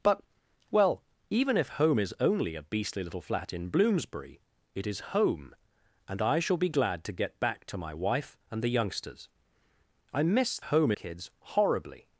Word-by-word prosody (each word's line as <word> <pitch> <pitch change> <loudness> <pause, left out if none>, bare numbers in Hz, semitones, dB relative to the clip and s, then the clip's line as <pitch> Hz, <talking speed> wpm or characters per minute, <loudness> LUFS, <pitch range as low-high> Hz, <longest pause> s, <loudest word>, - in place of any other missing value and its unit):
But, 205 -1 +5 0.5
well, 205 -3 +5 0.3
even 255 +1 +3
if - - +1
home 150 -4 +3
is 100 -3 -1
only 80 - +2
a 80 - -8
beastly 105 +3 -3
little 90 +1 -7
flat - - -4
in 90 0 -6
Bloomsbury 200 - +1 0.3
it 95 +1 -5
is 105 -2 -5
home, 70 -3 +1 0.5
and 95 +1 -5
I 150 +9 +3
shall 175 +2 +2
be 180 +1 +1
glad 130 - +1
to - - -5
get - - -4
back - - -1
to - - -8
my 80 -4 -7
wife 100 - -2
and 110 0 -4
the 120 - +1
youngsters. 115 -5 -2 0.9
I 145 - +2
miss 230 +9 +2
home 150 -5 +3
kids 85 -3 -5
horribly." - - 0
110 Hz, 170 wpm, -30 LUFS, -, 0.9 s, But